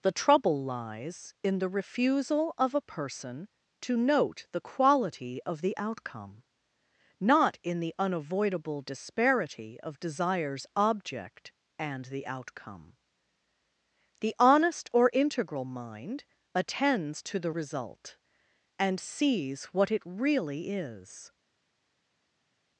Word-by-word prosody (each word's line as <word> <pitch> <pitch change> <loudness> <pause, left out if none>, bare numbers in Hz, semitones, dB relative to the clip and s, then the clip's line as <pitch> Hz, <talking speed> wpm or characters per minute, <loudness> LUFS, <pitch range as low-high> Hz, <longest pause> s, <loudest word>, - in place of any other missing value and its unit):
The 190 - +4
trouble 190 - +5
lies 125 +5 -8
in 195 -1 +1
the 185 0 -1
refusal 265 - 0
of 260 0 +2
a 290 - +2
person 140 - -9 0.3
to 250 - -1
note 265 +4 +2
the 175 - -4
quality 235 - +2
of 170 -4 -5
the 190 +3 -1
outcome, 120 - -8 0.8
not - - +5
in 175 0 -3
the 165 -1 -4
unavoidable 180 -3 -1
disparity 135 - 0
of 155 -4 -10
desire's 165 -4 -2
object 200 - -1 0.3
and 140 -5 -6
the 135 +1 -8
outcome. 110 -9 -12 1.3
The 220 0 -1
honest 295 +7 +7
or 245 +1 +6
integral 245 - 0
mind 125 - -10 0.3
attends 185 - 0
to 200 - -4
the 170 -3 -3
result, 145 -8 -7 0.6
and 190 -1 +1
sees 175 - -1
what 195 +2 +2
it 215 -1 -1
really 185 - -1
is. 125 - -8
180 Hz, 110 wpm, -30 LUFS, -, 1.3 s, honest